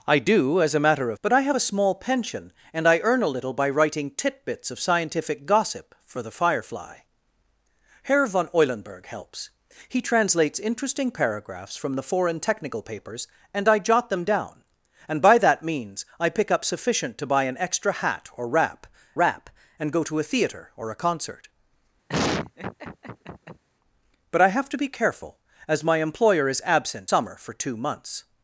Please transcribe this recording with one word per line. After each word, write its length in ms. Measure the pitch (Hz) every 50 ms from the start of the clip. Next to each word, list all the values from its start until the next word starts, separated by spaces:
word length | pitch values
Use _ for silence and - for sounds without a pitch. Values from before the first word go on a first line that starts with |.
| _
"I 100 | - 147 147
do, 420 | 113 - 220 202 135 131 160 190
as 120 | 165 147 143
a 60 | 147
matter 320 | 147 151 156 139 131 117
of; 80 | 107 -
but 100 | - 208
I 100 | 240 269
have 140 | 269 277 285
a 140 | 254 -
small 260 | - 202 202 202 196 185
pension, 600 | 190 - - 262 254 214 - - 104 87 90 _ _ _ -
and 160 | - 160 160
I 120 | 165 165 170
earn 220 | 170 220 254 254
a 60 | 220
little 240 | 160 131 127 123 131
by 160 | 123 135 139
writing 420 | 139 135 151 156 151 - 156 143 139
titbits 600 | - - - 269 269 _ _ - 113 - - -
of 100 | 127 -
scientific 680 | - - 175 170 165 151 - 165 156 - 151 139 143
gossip 480 | 143 202 220 208 - - 180 - _ - _ _
for 160 | _ - 127
'The 100 | 110 110
Firefly.' 680 | - - 175 170 156 120 - - 120 101 82 - - - _ _ _ _ _ _ _ _ _ _ _ _ _ _ _ _ _ _ _ _ _
Herr 220 | - 269 285 277
von 220 | 226 185 185 165 - -
Eulenberg 520 | 170 156 127 123 107 95 107 95 90 -
helps. 440 | - 120 101 - _ - - - - _ _ _ _ - - - _
He 100 | - 247
translates 580 | - - 240 226 214 190 - 170 160 147 -
interesting 540 | - - 220 233 - 277 254 - - 269 247
paragraphs 640 | - - 147 113 104 104 - - 95 90 95 - -
from 200 | - - 143 135
the 60 | 135
foreign 380 | 135 - 190 185 180 175 165 160
technical 420 | - - 214 - 160 135 - 110
papers, 460 | - - 110 98 _ 98 107 117 - _ _ _ _ _
and 160 | - 202 196
I 120 | 220 214 214
jot 280 | - 226 226 240 240
them 160 | - 190 180 175
down, 400 | 190 208 185 110 - - _ _ _ _ _ _ _ _ _ - -
and 100 | 156 151
by 180 | 175 196 233 233
that 220 | 190 165 143 -
means 440 | 156 165 160 139 113 101 98 - - _ -
I 120 | _ 170 170
pick 200 | 170 - 202 -
up 140 | 185 160 -
sufficient 540 | - 190 180 - 247 220 - 165 131 110
to 80 | - 147
buy 180 | 123 139 139 135
an 140 | 131 131
extra 340 | 135 180 170 - - - 202
hat 380 | 180 - - 160 101 - _ - -
or 140 | - 123
wrap 380 | 120 127 160 147 98 - _ - - _ _ _ _ _
wrap, 360 | - 175 156 - - _ - _ _ _ _ _ _
and 120 | 156 151
go 120 | 135 165 151
to 140 | - 156 151
a 100 | 147 -
theater 420 | - 247 185 117 - 87 82 - _
or 140 | - 113 110
a 60 | 107
concert. 520 | - - 175 170 151 - - - - - - _ _ _ _ _ _ _ _ _ _ _ _ - - - - - - - - _ - 185 - - _ - - - _ - - - _ _ - - - _ - - _ _ _ _ _ _ _ _ _ _ _ _ _ _ _
But 100 | - 165
I 80 | 180 190
have 200 | 185 254 269 -
to 100 | - 254
be 100 | 285 269
careful, 500 | - - 233 180 - - - 151 _ _ _ _ _ _ -
as 180 | - 156 151 151
my 120 | 165 165
employer 520 | 160 156 156 151 - 233 220 196 156 139 135
is 140 | 131 - -
absent 460 | - 170 151 - - - 110 95
summer 320 | - 202 165 120 95 -
for 160 | - - - 110
two 220 | _ - 147 120
months. 480 | 107 123 147 113 90 _ - - - - _ _ _